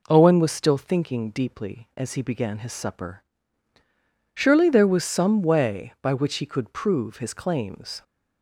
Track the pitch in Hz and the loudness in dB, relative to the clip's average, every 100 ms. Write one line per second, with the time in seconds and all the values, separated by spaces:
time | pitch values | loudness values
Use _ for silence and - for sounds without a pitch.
0 | _ 156 170 180 160 - 156 139 - 180 | _ 6 8 6 2 0 0 0 -2 -4
1 | 160 123 110 104 127 - 101 107 - - | -2 -6 -6 -4 -6 -6 -12 -12 -18 -10
2 | 131 139 127 113 113 107 120 - 101 - | -6 -6 -6 -4 -6 -6 -10 -8 -10 -8
3 | 87 98 _ _ _ _ _ _ _ _ | -14 -14 _ _ _ _ _ _ _ _
4 | _ _ _ - 269 302 349 247 202 185 | _ _ _ -2 4 4 6 4 4 2
5 | - - 185 220 160 160 120 98 123 _ | -2 -2 0 2 2 2 0 -4 -14 _
6 | 135 131 143 - 143 143 110 - 214 160 | -4 -2 -4 -4 -6 -6 -6 -6 -2 -2
7 | 107 - 117 - 185 156 101 - - - | -4 -10 -12 -8 -6 -6 -6 -12 -16 -16
8 | _ _ _ _ | _ _ _ _